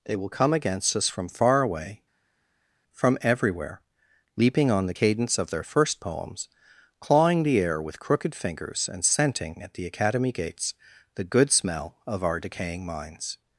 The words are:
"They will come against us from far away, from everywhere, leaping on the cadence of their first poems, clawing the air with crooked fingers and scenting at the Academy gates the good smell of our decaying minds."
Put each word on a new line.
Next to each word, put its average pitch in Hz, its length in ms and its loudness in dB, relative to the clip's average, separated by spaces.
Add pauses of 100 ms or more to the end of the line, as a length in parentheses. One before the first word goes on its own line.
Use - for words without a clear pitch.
"They 107 100 -2
will 98 140 -4
come 139 240 2
against 95 420 -2
us 104 140 0
from 90 200 -6
far 131 320 4
away, 95 400 -4 (920)
from 131 300 2
everywhere, 92 600 0 (540)
leaping 127 340 4
on 95 160 2
the 90 80 -4
cadence 110 480 0
of 85 120 -4
their 80 120 -4
first - 380 0
poems, - 480 -10 (500)
clawing 165 440 4
the 139 160 4
air 82 220 0
with 78 200 -10
crooked 147 340 -2
fingers - 540 -6
and 90 160 -6
scenting 90 580 0
at 92 120 -16
the 90 120 -6
Academy 117 460 0
gates - 420 -6 (400)
the 98 100 -6
good 123 260 4
smell 82 460 -2 (100)
of 101 160 -4
our 82 180 0
decaying 90 440 -6
minds." 78 520 -10 (220)